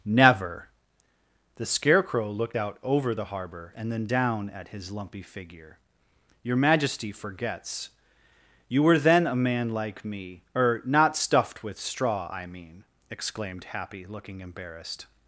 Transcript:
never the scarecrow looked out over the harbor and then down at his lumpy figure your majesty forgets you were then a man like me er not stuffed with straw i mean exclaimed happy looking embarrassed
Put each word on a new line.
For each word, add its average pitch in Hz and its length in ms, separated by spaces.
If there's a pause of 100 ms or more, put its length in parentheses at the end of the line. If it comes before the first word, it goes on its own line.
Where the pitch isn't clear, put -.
never 104 640 (880)
the 117 80
scarecrow 143 680
looked 113 260
out 104 300
over 131 320
the 101 180
harbor 87 460
and 113 120
then 113 180
down 113 440
at 95 200
his 95 220
lumpy 98 300
figure 82 560 (640)
your 123 140
majesty 139 560
forgets 101 800 (760)
you 135 140
were 165 160
then 160 300
a 127 80
man 123 340
like 110 340
me 95 380 (140)
er 120 280
not 147 320
stuffed - 460
with 101 160
straw 104 540
i 90 160
mean 87 380 (260)
exclaimed 98 540
happy 92 420
looking 98 340
embarrassed 85 640 (220)